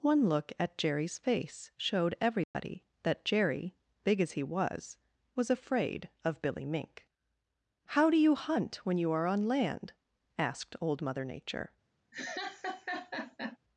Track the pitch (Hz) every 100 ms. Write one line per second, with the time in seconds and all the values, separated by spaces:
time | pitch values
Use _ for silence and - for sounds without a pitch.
0 | 294 302 214 151 - - 175 - 160 147
1 | 165 - - 208 151 - - - - 196
2 | 170 - 233 226 - - - - _ _
3 | 165 - - 208 185 131 170 _ _ _
4 | - 202 170 - 139 170 180 - - -
5 | _ _ _ - 240 247 - 254 151 -
6 | - _ 165 156 143 - 139 156 - -
7 | _ _ _ _ _ _ _ _ - 294
8 | 311 320 311 285 - 311 160 - 196 180
9 | 165 160 175 202 214 269 185 - 180 -
10 | _ _ _ - 139 139 - - 165 143
11 | 139 131 131 - - - - _ _ _
12 | _ - - 349 381 - 370 370 - 359
13 | - - - - 233 - _